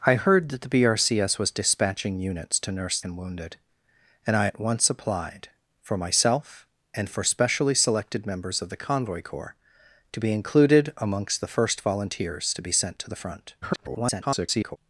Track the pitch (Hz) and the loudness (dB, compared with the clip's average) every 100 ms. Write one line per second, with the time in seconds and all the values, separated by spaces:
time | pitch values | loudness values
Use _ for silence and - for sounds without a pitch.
0 | - 123 196 190 156 127 131 131 120 110 | 4 4 6 4 2 -8 0 4 4 4
1 | - 110 98 - 101 - 98 - 98 95 | 2 2 2 0 0 0 0 2 2 0
2 | 104 92 92 87 82 - - 95 92 - | -4 -2 -4 -4 -2 -2 -2 -6 -4 -4
3 | 92 87 92 87 85 - _ _ _ _ | -6 -8 -8 -8 -10 -14 _ _ _ _
4 | _ _ - 107 101 - 110 117 - 131 | _ _ 0 2 2 0 -4 2 0 0
5 | - 92 82 101 - _ _ _ - 98 | -2 -2 -4 -12 -20 _ _ _ -6 -4
6 | 90 - 117 131 - - _ _ _ - | 0 2 4 2 -2 -20 _ _ _ -6
7 | 101 - 98 - 120 - 139 131 - 107 | -4 -2 -4 2 2 4 2 2 2 2
8 | - 117 107 92 92 - 90 98 - 139 | -2 -6 -4 -6 -4 -6 -6 -10 -2 -2
9 | 113 85 - 69 - - _ _ - _ | -2 -6 -8 -10 -10 -16 _ _ -20 _
10 | _ - 110 107 104 147 143 151 147 - | _ -4 -2 -2 2 6 8 8 4 -4
11 | 107 98 98 - 101 - 113 - 104 101 | -2 -2 -4 -4 -2 0 0 0 -2 -2
12 | 101 - 87 76 - - 90 - 95 - | -4 -4 -6 -4 -6 -6 -2 -2 -2 -8
13 | - 107 92 78 - _ - - - - | -12 -10 -10 -12 -16 _ -4 -4 -4 -4
14 | 120 110 139 135 85 110 104 - | -2 -2 -2 -2 -2 -2 -4 -8